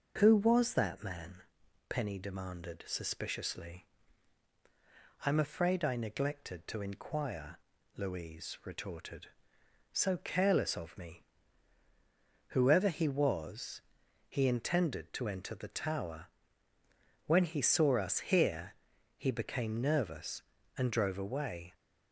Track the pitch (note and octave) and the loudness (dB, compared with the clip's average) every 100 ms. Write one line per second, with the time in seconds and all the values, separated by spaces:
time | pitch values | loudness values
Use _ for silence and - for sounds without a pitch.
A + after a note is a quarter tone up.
0 | _ - G#3+ G#3+ A3 A#3 A#3 - G2 - | _ 6 8 8 6 4 4 0 0 -2
1 | G2+ F2 E2 F2+ - _ _ _ _ - | -6 -6 -10 -14 -20 _ _ _ _ -4
2 | G#2 G2 F#2+ F#2+ F#2+ F2 F2 E2+ - - | -2 -4 -6 -6 -6 -8 -8 -10 -10 -8
3 | G#2+ - G#2+ - - - E2+ F2+ _ _ | -6 -6 -6 -6 -6 -8 -10 -14 _ _
4 | _ _ _ _ _ _ _ _ _ - | _ _ _ _ _ _ _ _ _ -20
5 | - _ - D3+ D3 - F3 F#3 D3 A#2+ | -20 _ 2 2 0 0 2 2 0 0
6 | A2 - C#3 - - F2 - G#2+ G2 G2 | -4 -2 -2 -2 -10 -10 -8 -6 -4 -6
7 | - D3+ C#3+ E2+ D2 E2+ _ _ _ - | -4 -4 -2 -6 -8 -14 _ _ _ -6
8 | G2 F2+ E2 D#2+ - - - F2+ G2+ E2 | -4 -4 -8 -10 -12 -10 -10 -8 -8 -8
9 | - D#2+ - _ _ _ _ _ _ - | -10 -14 -16 _ _ _ _ _ _ -2
10 | G3 F#3 - - G3 E3 - - E2 - | -2 -2 -2 2 4 4 2 -4 -8 -10
11 | E2+ E2 _ _ _ _ _ _ _ _ | -12 -14 _ _ _ _ _ _ _ _
12 | _ _ _ _ _ C3 B2+ E3+ G3 D#3 | _ _ _ _ _ 2 6 6 4 0
13 | D#3 C3+ C#3+ F2+ D#2 G#2+ - - _ _ | -2 2 2 2 -4 -10 -12 -14 _ _
14 | _ _ _ C#3+ C3 A#2+ - F3 E3+ G2 | _ _ _ 0 2 0 0 0 0 -2
15 | D2+ - A2+ F#2+ - G#2+ G#2 - D#3 D#3 | -8 -6 -4 -4 -8 -8 -8 -6 -4 -2
16 | F2 D#2+ E2+ _ _ _ _ _ _ _ | -4 -8 -14 _ _ _ _ _ _ _
17 | _ _ - F3 E3 D3 - - D3+ A#2+ | _ _ 4 4 4 2 2 4 4 4
18 | F#2 - - F#3 B2 D#2+ F2+ - _ _ | 2 -4 2 4 4 2 -10 -16 _ _
19 | _ _ C3+ A#2+ - - A2 A2+ C3+ D3+ | _ _ -2 -2 -4 -4 -2 0 2 2
20 | F#2+ D#2 - - _ _ _ - B2 A2+ | 0 -6 -10 -10 _ _ _ -2 0 2
21 | G2 F#2 G2 C3+ C3+ F2 E2+ _ _ _ | 2 0 -4 -4 -4 -6 -10 _ _ _
22 | _ | _